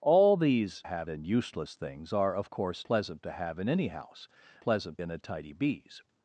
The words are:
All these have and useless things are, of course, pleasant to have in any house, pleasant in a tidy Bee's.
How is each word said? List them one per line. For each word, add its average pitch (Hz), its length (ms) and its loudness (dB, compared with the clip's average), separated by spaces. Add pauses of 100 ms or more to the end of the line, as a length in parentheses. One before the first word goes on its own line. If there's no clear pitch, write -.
All 196 340 8
these 127 480 2
have 82 260 -6
and 78 180 -6
useless 95 480 -2
things 73 380 -10
are, 98 200 2
of 98 160 -4
course, 92 380 -6
pleasant 101 400 -2
to 82 80 -8
have 82 260 -8
in 95 100 -2
any 160 200 0
house, - 400 -14 (320)
pleasant 92 400 0
in 85 100 -6
a 82 60 -6
tidy 78 380 -10
Bee's. - 480 -4 (220)